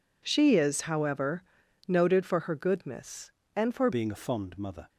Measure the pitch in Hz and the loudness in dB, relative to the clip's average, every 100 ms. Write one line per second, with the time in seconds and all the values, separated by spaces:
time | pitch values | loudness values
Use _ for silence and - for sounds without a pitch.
0 | _ _ - - 294 202 147 143 - 156 | _ _ -2 4 6 6 4 0 -4 -2
1 | 151 143 139 175 _ _ _ _ - 175 | -2 -2 -2 -4 _ _ _ _ 0 2
2 | 175 190 185 175 170 147 185 190 147 - | 4 4 2 -2 -2 -4 -2 -2 -4 -12
3 | - - - _ _ - 226 - 254 123 | -12 -16 -18 _ _ -4 -4 0 0 0
4 | 110 104 - 117 95 90 101 85 - | -2 -4 -6 -4 -6 -8 -8 -8 -18